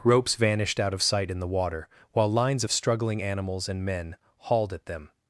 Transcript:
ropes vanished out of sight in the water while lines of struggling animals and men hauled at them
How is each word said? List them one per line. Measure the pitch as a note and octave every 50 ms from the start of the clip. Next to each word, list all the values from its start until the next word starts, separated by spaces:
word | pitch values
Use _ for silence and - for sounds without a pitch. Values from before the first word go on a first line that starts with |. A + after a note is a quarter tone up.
| -
ropes | A#2 A#2+ B2+ B2+ - -
vanished | - A2+ G#2+ G#2+ G#2+ G#2 - - -
out | G#2 G2 F#2+
of | F#2+
sight | - - G#2 G2+ G2 F#2
in | F#2 F2+
the | F2+ F2+
water | F#2+ F#2 F#2 F2 E2+ D#2+ - _ _ - - _
while | _ A2+ G#2+ G#2
lines | G#2+ A#2 B2 C3 C#3 B2+
of | A2+ G#2+
struggling | - - - B2 A#2 A2+ A#2 A2+ G#2+ G#2+
animals | G2 G2+ G2 G2 F#2+ F#2+ F#2 F#2+ F#2 -
and | F#2+ F#2+ F#2+
men | G2 F#2+ F2+ E2+ E2 E2+ _ _ _ _
hauled | _ - - B2 A2+ G#2+ F#2+ F#2+
at | E2 _
them | - E2+ D#2+ D2+ - _ _ _